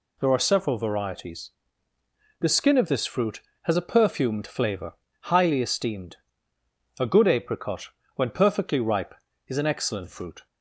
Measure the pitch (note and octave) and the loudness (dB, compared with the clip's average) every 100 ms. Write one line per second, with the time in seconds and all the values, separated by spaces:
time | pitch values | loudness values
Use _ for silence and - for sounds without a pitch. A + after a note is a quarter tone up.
0 | _ _ C3+ C3 - G3 D#3 A2+ G#2+ G#2 | _ _ 0 2 2 2 2 -2 -2 -2
1 | G2+ F2+ F2+ E2 - _ _ _ _ _ | -4 -8 -12 -14 -16 _ _ _ _ _
2 | _ _ _ _ D#3+ - C#4 C#4 F3+ C3+ | _ _ _ _ 0 2 4 4 2 -2
3 | - - A2 - _ _ - E3 - A#3 | -2 -2 -4 -4 _ _ -2 -2 2 4
4 | G#3+ - B2+ G#2+ - - A2+ F#2+ F2 _ | 4 2 -2 -2 -6 -2 -2 -2 -10 _
5 | _ _ - F3 F3 C#3 A#2 - A#2+ G2+ | _ _ 0 2 4 0 -2 -2 -4 -4
6 | F2+ - _ _ _ _ _ _ _ - | -10 -18 _ _ _ _ _ _ _ -6
7 | B2 G#3 G3+ B2 - A2 - F#2 - _ | 2 4 6 2 0 -6 -4 -8 -10 _
8 | _ - B2 - G3+ G3+ - C#3 A2 G#2 | _ -4 -4 2 2 2 -2 -2 0 -2
9 | F2+ - _ _ _ C3 D3+ - - G#2 | -4 -14 _ _ _ -2 -2 -2 -4 -6
10 | F2+ - F2+ - _ _ | -8 -10 -10 -10 _ _